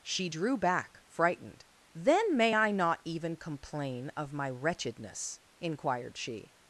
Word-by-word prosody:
She 185 -1 -1
drew 195 +11 0
back 180 -3 +1
frightened. 170 +1 0 0.3
"Then 310 - +5
may 225 -1 +6
I 215 0 +6
not 170 -4 +3
even 165 +1 -4
complain 145 -3 -7
of 150 -1 -5
my 140 -2 -3
wretchedness?" 150 +7 -4 0.2
inquired 145 -7 -3
she. - - -7
165 Hz, 135 wpm, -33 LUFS, 150-190 Hz, 0.3 s, may